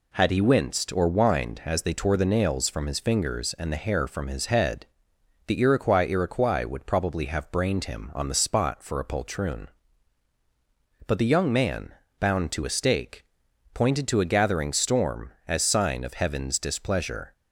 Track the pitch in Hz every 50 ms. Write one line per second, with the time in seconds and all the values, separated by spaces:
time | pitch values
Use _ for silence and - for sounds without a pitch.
0 | _ _ - - 95 82 90 95 98 117 139 107 71 60 - - - - - 92
1 | 87 85 85 98 113 117 90 69 62 57 57 - - 78 82 78 - 85 82 -
2 | - 101 101 92 95 92 104 113 104 82 67 65 - - - 78 73 73 71 -
3 | - 117 117 110 85 67 60 60 60 - - - 85 80 76 - - 110 104 85
4 | 67 - - - 69 67 67 65 - - 123 117 95 67 55 - - _ _ _
5 | _ _ _ _ _ _ _ _ _ - - - 123 131 139 127 - 117 101 92
6 | 90 67 92 92 90 85 - - 123 120 95 65 60 57 67 65 - - 101 92
7 | 90 87 78 82 73 69 80 76 - - - 90 90 95 98 92 82 73 62 55
8 | 53 67 - - 71 67 71 - - - - 110 92 69 - _ - - 78 69
9 | 64 - - 67 - - - - 101 85 64 57 50 - _ _ _ _ _ _
10 | _ _ _ _ _ _ _ _ _ _ _ _ _ _ _ _ _ _ _ _
11 | - - 113 95 120 117 147 175 190 143 117 127 131 95 64 55 50 50 - _
12 | _ _ _ _ 101 101 95 95 85 76 - - 73 65 - - - 131 117 73
13 | 60 - - - _ _ _ _ _ _ _ _ _ _ - - 120 127 139 147
14 | 139 - - 107 92 82 104 104 107 101 98 82 73 73 69 - - - 123 127
15 | 98 69 57 57 57 55 - _ _ - 85 80 - - - 110 101 82 65 62
16 | 64 64 - - 92 82 73 69 67 67 - - - 73 - - - - 98 90
17 | 82 - 60 107 - - _ _ _ _